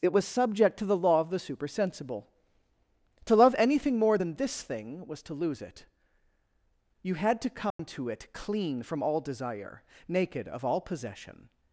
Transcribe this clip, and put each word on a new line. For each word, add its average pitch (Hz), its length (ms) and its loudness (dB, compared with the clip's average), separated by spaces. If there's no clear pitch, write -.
It 175 100 4
was 190 160 4
subject 220 500 2
to 208 80 -6
the 196 120 2
law 170 240 4
of 160 80 -4
the 180 100 -4
supersensible. 139 880 -6
To 226 100 6
love 247 220 10
anything 262 420 2
more 220 180 4
than 175 200 0
this 262 280 -6
thing 127 440 -8
was - 160 -12
to 160 120 -10
lose 147 260 -4
it. - 260 -16
You 185 120 -4
had 214 280 0
to 262 80 -2
come - 360 -6
to 123 220 -6
it - 240 -8
clean 175 500 -4
from 147 200 -6
all 151 180 0
desire, 120 600 -10
naked 165 420 -2
of 123 160 -8
all 156 160 0
possession. 117 680 -12